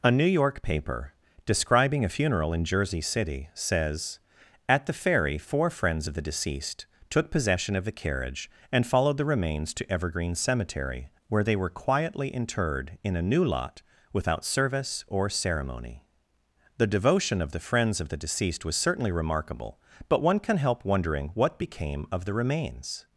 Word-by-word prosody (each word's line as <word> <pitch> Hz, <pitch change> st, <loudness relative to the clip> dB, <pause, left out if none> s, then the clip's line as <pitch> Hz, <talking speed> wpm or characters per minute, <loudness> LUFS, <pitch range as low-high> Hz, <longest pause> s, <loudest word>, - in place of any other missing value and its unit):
A 125 Hz, -, +8 dB
New 130 Hz, +6 st, +5 dB
York 140 Hz, -7 st, +3 dB
paper, 70 Hz, -2 st, -4 dB, 0.3 s
describing 130 Hz, +3 st, +5 dB
a 100 Hz, -, +1 dB
funeral 90 Hz, -, +1 dB
in 85 Hz, 0 st, 0 dB
Jersey 95 Hz, 0 st, 0 dB
City, 75 Hz, -1 st, -2 dB
says: 75 Hz, -1 st, -1 dB, 0.5 s
"At -, -, +6 dB
the -, -, -2 dB
ferry 75 Hz, 0 st, +2 dB
four 150 Hz, -, +1 dB
friends 80 Hz, -, -1 dB
of 75 Hz, -, -5 dB
the -, -, -5 dB
deceased 70 Hz, 0 st, -4 dB, 0.2 s
took -, -, +2 dB
possession 95 Hz, +2 st, +2 dB
of 95 Hz, -, -1 dB
the 110 Hz, -, -4 dB
carriage 65 Hz, -4 st, -5 dB, 0.2 s
and 125 Hz, -2 st, +4 dB
followed 135 Hz, +4 st, +4 dB
the 150 Hz, -, 0 dB
remains 80 Hz, -, -1 dB
to -, -, -6 dB
Evergreen 85 Hz, 0 st, -2 dB
Cemetery, 70 Hz, -, -2 dB, 0.2 s
where 105 Hz, -1 st, +3 dB
they 110 Hz, 0 st, +3 dB
were 95 Hz, -2 st, -1 dB
quietly 135 Hz, -, -1 dB
interred 80 Hz, -, -3 dB
in 100 Hz, -3 st, -2 dB
a 85 Hz, -, -1 dB
new 170 Hz, -, +4 dB
lot 60 Hz, -, -3 dB, 0.3 s
without -, -, -1 dB
service 135 Hz, 0 st, 0 dB
or 100 Hz, -1 st, -1 dB
ceremony." 65 Hz, -11 st, -3 dB, 0.7 s
The 115 Hz, -, +5 dB
devotion 105 Hz, -, +3 dB
of 70 Hz, -, -4 dB
the 85 Hz, -, -5 dB
friends 115 Hz, -1 st, +2 dB
of 75 Hz, -, -6 dB
the -, -, -5 dB
deceased 85 Hz, -3 st, -2 dB
was 80 Hz, +1 st, -2 dB
certainly 125 Hz, -, +2 dB
remarkable, 80 Hz, -2 st, -4 dB, 0.3 s
but -, -, +4 dB
one 175 Hz, +5 st, +5 dB
can 215 Hz, -1 st, +1 dB
help 120 Hz, -, 0 dB
wondering 80 Hz, -7 st, 0 dB
what -, -, +2 dB
became 75 Hz, +1 st, -6 dB
of 90 Hz, -1 st, -3 dB
the 100 Hz, 0 st, -4 dB
remains. 120 Hz, -, -2 dB
95 Hz, 170 wpm, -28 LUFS, 75-130 Hz, 0.7 s, A